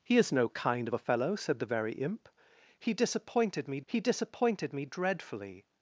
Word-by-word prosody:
"He 245 - +5
is 225 - +6
no 125 -5 +4
kind 120 +1 -1
of 120 - 0
a 120 - +1
fellow," 125 - +1
said 155 - -1
the - - -3
Very 110 -1 -1
Imp. 195 - -5 0.5
"He 230 - 0
disappointed 225 - +1
me 140 0 -5
he 235 - 0
disappointed 225 - +1
me 140 0 -5
dreadfully. 130 - -4
150 Hz, 185 wpm, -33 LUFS, -, 0.5 s, is